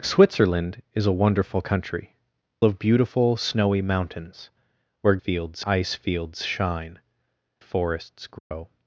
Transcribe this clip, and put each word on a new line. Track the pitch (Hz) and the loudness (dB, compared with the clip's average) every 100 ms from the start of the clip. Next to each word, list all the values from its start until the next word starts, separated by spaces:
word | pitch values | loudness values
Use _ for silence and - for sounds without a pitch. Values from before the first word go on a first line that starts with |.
Switzerland | - - 196 - 98 87 85 - _ | 0 4 4 6 2 2 -2 -8 _
is | 107 | 0
a | 104 | 0
wonderful | 92 104 98 95 95 | 4 4 2 0 -4
country, | - 98 - 85 - _ _ _ _ _ | 0 -2 -2 -8 -10 _ _ _ _ _
of | 113 98 | 2 2
beautiful | 104 120 120 127 120 117 | 2 2 2 0 0 0
snowy | - 113 101 98 | -2 0 0 0
mountains, | 95 95 90 - 85 - - _ _ _ _ _ | 0 -2 -2 -8 -14 -20 -20 _ _ _ _ _
where | 104 98 | 2 2
fields | - 87 82 80 | 0 -4 -4 -8
ice | 101 98 90 | -2 -2 -2
fields | - - 87 82 - | -6 -4 -4 -6 -10
shine, | - - 92 85 82 87 _ _ _ _ _ _ | -10 -4 -4 -4 -10 -18 _ _ _ _ _ _
forests | _ 95 87 82 - _ - | _ -4 -2 -4 -8 _ -18
grow. | - _ 80 82 _ | -18 _ -14 -14 _